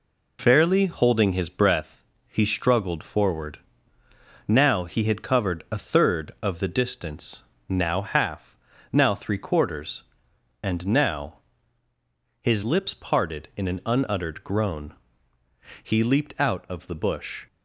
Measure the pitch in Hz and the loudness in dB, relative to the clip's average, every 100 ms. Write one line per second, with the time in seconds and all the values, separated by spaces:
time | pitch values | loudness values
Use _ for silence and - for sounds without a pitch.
0 | _ _ _ - - 135 170 190 190 - | _ _ _ 0 4 6 6 2 0 2
1 | 123 113 101 90 82 - 101 82 - - | 2 4 2 2 -4 2 4 4 -2 -20
2 | _ _ _ - 107 - - 120 92 82 | _ _ _ -2 0 0 2 2 0 -6
3 | - 107 101 80 76 - _ _ _ _ | -4 0 0 -2 -8 -12 _ _ _ _
4 | _ _ - - - 117 143 101 87 - | _ _ -20 -12 2 4 4 2 -2 -2
5 | 107 104 - 131 104 85 - 107 - 165 | 0 -2 0 0 0 -4 -6 -8 0 2
6 | 143 85 78 - 104 87 92 107 123 - | 4 0 -6 -6 -4 -2 -2 -2 -4 -4
7 | 80 76 - - _ _ - 95 85 90 | -8 -8 -12 -14 _ _ -4 0 0 -2
8 | 101 151 107 80 - _ _ _ _ 139 | 0 0 0 -6 -16 _ _ _ _ 2
9 | 131 98 - 101 - 175 107 78 - - | 2 0 -4 -6 0 0 0 -4 -10 -14
10 | _ _ _ _ _ _ 98 87 90 127 | _ _ _ _ _ _ -4 -2 0 0
11 | 120 76 73 - _ _ _ _ _ _ | 0 -4 -8 -14 _ _ _ _ _ _
12 | _ _ _ _ 123 107 110 175 190 - | _ _ _ _ -2 0 0 -2 -2 -10
13 | - 143 87 76 - - 95 92 - 123 | -2 0 0 -6 -10 -6 -4 -4 0 0
14 | 135 98 82 80 - 101 107 78 76 - | 0 -2 -4 -8 -4 -2 -2 -4 -10 -16
15 | _ _ _ _ _ _ - - - 110 | _ _ _ _ _ _ -20 -20 -2 0
16 | 117 139 147 - 139 92 - 87 - 82 | 4 2 0 -2 -2 -2 -6 -10 -8 -4
17 | 104 78 - - - _ | -2 -2 -8 -12 -16 _